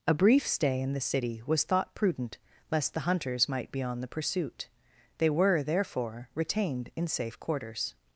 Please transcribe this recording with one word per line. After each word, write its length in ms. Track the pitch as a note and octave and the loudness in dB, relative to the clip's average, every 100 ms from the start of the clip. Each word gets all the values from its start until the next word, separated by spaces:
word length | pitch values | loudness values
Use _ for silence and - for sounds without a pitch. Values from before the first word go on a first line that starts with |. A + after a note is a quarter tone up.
| - | 0
A 80 | |
brief 320 | D#3 G3 C#4 - | 4 6 6 4
stay 340 | - D3 C3 | 0 2 2
in 120 | C3 | -2
the 60 | C#3 | -2
city 440 | - C#3 A#2+ A2+ | -2 0 -2 -4
was 180 | A#2+ D3+ | 0 0
thought 300 | - F#3 - | 2 0 0
prudent 460 | - G3+ - A#2+ - _ _ _ | 0 0 0 -6 -8 _ _ _
lest 240 | D#3+ - | -2 0
the 60 | D#3+ | -2
hunters 460 | C#3 F#3 C3 B2 - | 0 0 -2 -2 0
might 240 | C3 - | -2 -4
be 120 | C#3 | -4
on 180 | B2+ A#2+ | -4 -4
the 60 | B2 | -4
pursuit. 600 | - D3+ F#3 D3 - - _ _ _ _ - | -4 -4 -2 -4 -6 -16 _ _ _ _ 0
They 100 | D#3+ | 2
were, 320 | D3+ G3 E3+ | 4 4 4
therefore, 680 | C#3 F3 G3 C3+ A#2 A2+ B2 | 2 0 0 -2 -4 -6 -8
retained 560 | - D#3+ G#3 F#3+ B2+ A#2+ | -4 -2 0 0 -2 -4
in 120 | - E3+ | -4 -4
safe 320 | - A2+ - | -2 -4 -6
quarters. 540 | - D3 A2+ A2 - - _ | -4 -4 -4 -6 -8 -8 _